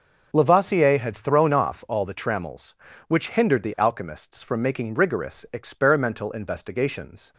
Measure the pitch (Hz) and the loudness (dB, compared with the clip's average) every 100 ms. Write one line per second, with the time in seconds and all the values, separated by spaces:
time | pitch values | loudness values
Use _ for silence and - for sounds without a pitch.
0 | _ _ _ 151 143 180 185 190 143 143 | _ _ _ 2 6 6 4 4 4 4
1 | 117 101 - 147 160 143 80 - - 110 | 0 -6 0 2 4 2 0 -4 -4 -4
2 | 95 - 123 104 82 62 - _ - - | -2 -4 -4 -2 -4 -12 -18 _ -20 -20
3 | _ 160 - - 226 127 104 - 110 - | _ -2 0 0 2 2 0 0 0 0
4 | 87 76 - - - 117 127 131 113 110 | -12 -12 -16 -16 -6 -2 -2 -2 -6 0
5 | 185 110 69 - - 120 - - 135 151 | 0 0 -6 -10 -12 -12 -12 2 4 4
6 | 123 110 104 110 95 87 - 95 135 - | 0 -4 -8 -8 -8 -8 -6 -4 -4 -4
7 | - - - | -14 -18 -20